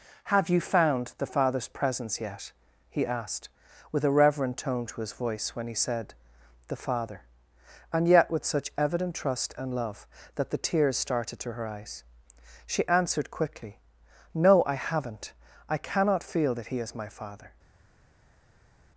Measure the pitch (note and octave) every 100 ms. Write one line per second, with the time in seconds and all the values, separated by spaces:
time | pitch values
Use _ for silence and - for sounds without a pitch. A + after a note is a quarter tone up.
0 | - - - G3+ F3 F3 - F#3 D#3+ B2+
1 | B2 - C#3+ D3 C3 B2+ - - C3+ B2
2 | A2+ - G#2+ G2+ - _ _ _ _ D3+
3 | B2+ B2 G#2+ - - _ - - - D3+
4 | C#3+ C#3+ D3 D3 B2+ B2+ C#3+ B2 A#2 -
5 | A2 - A#2+ A2 - - A#2 A2+ - A#2
6 | A2 - - - - - - B2+ - A#2+
7 | A2+ G2 - _ _ _ - - - E3
8 | E3+ F3 - D#3+ - D3 - - D3 E3+
9 | F3+ - C#3+ B2+ - - C3 B2 A2+ G2+
10 | - - - - C3+ C#3+ - E3 C#3+ B2
11 | - B2 A#2 A2 B2 A2+ A2 G#2 G#2+ -
12 | - - _ - - - - - - F3
13 | F3+ - C#3 - D#3 - G#2+ - _ _
14 | - - - D#3+ F3 F#3+ - C#3 - D#3+
15 | C3 G#2+ - - - - - D3+ - G3+
16 | G3+ F#3+ - E3+ D3 A#2 A2 B2+ A2+ A#2+
17 | G#2 - G#2 G2+ G2+ - - _ - _
18 | _ _ _ _ _ _ _ _ -